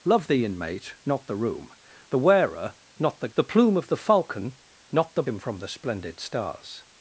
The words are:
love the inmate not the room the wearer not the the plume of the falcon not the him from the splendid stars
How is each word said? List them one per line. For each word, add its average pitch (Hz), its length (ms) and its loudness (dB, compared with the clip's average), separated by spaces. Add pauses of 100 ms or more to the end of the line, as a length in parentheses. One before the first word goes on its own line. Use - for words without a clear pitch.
love 190 220 2
the 131 180 2
inmate 87 520 -6 (100)
not 139 220 -2
the 110 80 -4
room 98 380 -4 (360)
the 139 80 0
wearer 131 560 2 (240)
not 151 220 -2
the 120 140 -6
the 156 80 4
plume 214 340 4
of 175 120 -2
the 151 80 0
falcon 131 580 0 (380)
not 160 240 2
the 160 100 0
him 110 120 -4
from 107 180 -6
the 95 100 -10
splendid 92 520 -8
stars - 640 -8 (180)